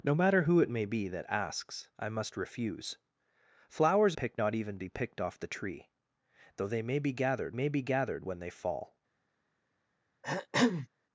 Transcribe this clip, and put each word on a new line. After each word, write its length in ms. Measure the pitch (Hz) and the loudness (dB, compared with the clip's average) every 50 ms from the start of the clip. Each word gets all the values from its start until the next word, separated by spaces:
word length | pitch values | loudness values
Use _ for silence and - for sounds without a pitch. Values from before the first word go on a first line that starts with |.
| - | 2
No 120 | 139 147 | 2 4
matter 280 | 160 180 190 196 185 160 | 4 4 6 6 6 6
who 160 | 156 175 170 | 6 6 6
it 100 | - - | 6 4
may 160 | 120 117 107 | 2 -2 0
be 220 | 101 113 110 101 92 | 0 0 -2 0 -2
that 160 | 90 85 - - | -4 -6 -4 -2
asks, 600 | 101 104 98 82 - - - - - - - _ _ - | 0 0 0 -2 -4 -8 -8 -10 -14 -16 -16 _ _ -8
I 100 | - 107 | -8 -4
must 260 | 110 110 107 - - | -4 -4 -6 -4 -4
refuse. 640 | 101 90 - - - 117 107 82 - - - - _ _ _ _ _ _ _ _ _ _ _ _ _ _ _ | -6 -6 -6 -4 -4 -4 -4 -4 -6 -10 -12 -14 _ _ _ _ _ _ _ _ _ _ _ _ _ _ _
Flowers 480 | - - 156 156 185 208 214 202 | 0 2 4 4 6 6 4 4
picked 300 | 160 - 131 113 _ | 2 0 -6 -4 _
not 180 | - 107 107 110 | 0 0 2 2
even 240 | 113 107 104 101 | 0 -4 -4 -6
be 120 | 92 95 92 | -8 -8 -8
picked 300 | _ - 123 - _ - | _ -6 -6 -6 _ -4
off 200 | 95 90 - _ | -4 -4 -4 _
the 80 | - | -10
tree, 420 | - - - - 98 82 - - _ _ _ _ _ _ _ _ _ _ _ - - _ | -10 -8 -8 -6 -8 -8 -10 -14 _ _ _ _ _ _ _ _ _ _ _ -20 -18 _
though 100 | - 98 | -4 -2
they 160 | 101 117 113 110 | -2 0 -2 -2
may 160 | 117 135 147 | 0 -2 0
be 140 | 139 143 127 | 0 -2 0
gathered 420 | 127 127 131 135 110 85 71 | 2 0 0 2 0 -2 -4
may 160 | - 120 135 147 | -2 -2 -2 0
be 140 | 143 143 | 0 -2
gathered 420 | 127 131 131 135 131 107 80 71 - | 0 0 0 0 0 0 -4 -4 -4
when 160 | 92 90 87 | -6 -6 -6
they 100 | 87 87 | -8 -10
fall. 480 | - - - 92 80 62 - - _ _ _ _ _ _ _ _ _ _ _ _ _ _ _ _ _ _ _ _ _ _ _ _ _ _ - - 160 190 - _ - - 247 226 180 156 127 - _ _ _ _ | -10 -6 -4 -4 -4 -4 -8 -12 _ _ _ _ _ _ _ _ _ _ _ _ _ _ _ _ _ _ _ _ _ _ _ _ _ _ -6 -6 -6 -6 -6 _ 2 4 4 4 2 -2 -6 -8 _ _ _ _